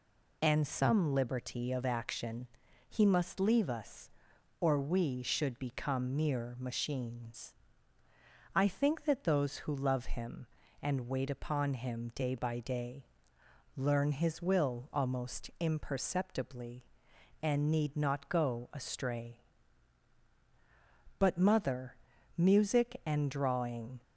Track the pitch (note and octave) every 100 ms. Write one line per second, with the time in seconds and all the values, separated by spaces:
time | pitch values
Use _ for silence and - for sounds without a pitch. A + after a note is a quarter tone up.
0 | _ _ _ _ D#3+ D3+ D3 - C3 A3+
1 | D#3+ C3+ B2+ B2+ - B2 B2 B2+ B2+ A#2+
2 | - - A#2 A#2 B2 - _ - _ -
3 | G#3 F#3 F3 - G3 A#3 D#3+ A#2 - -
4 | - - _ _ _ _ E3+ C#3+ C#3 F#3
5 | D#3+ B2+ A#2+ - C#3+ A#2+ B2+ - - C3
6 | B2+ C#3 D#3 B2+ A#2+ B2 B2+ - - C#3
7 | A#2+ A#2+ A#2 - - _ _ _ _ _
8 | _ _ - - - - G3 - C#4+ D#4+
9 | - C4+ - C#3+ C#3+ - - C#3+ C#3 C3+
10 | - - A#2+ C3 B2+ - _ - D3 C#3
11 | A#2+ C3 C3+ C#3 - D3 C#3+ B2+ B2+ A#2
12 | A#2+ - B2+ B2+ B2 A#2+ A#2 B2 A#2+ C3+
13 | - _ _ _ - - _ - C#3 C#3+
14 | C#3+ C#3 E3 - F3 F#3+ C#3 A#2+ C3+ D3
15 | B2+ B2+ B2 - - - E3 D#3 - C3
16 | - F3+ - - - B2 A#2+ B2 - _
17 | _ - - - D#3 C#3+ D3 D#3 D3+ D3+
18 | D3 C#3+ - F3 C#3+ A#2+ B2 C3 - -
19 | B2+ A#2+ A#2 A#2 _ _ _ _ _ _
20 | _ _ _ _ _ _ _ _ _ _
21 | - - F#3+ - F#3+ A3 C#3+ B2+ B2+ -
22 | - _ _ - F3+ G3+ G#3 A#3+ A#3+ -
23 | - D3 C#3+ C#3 C3+ B2+ B2 A#2+ A2+ B2+
24 | _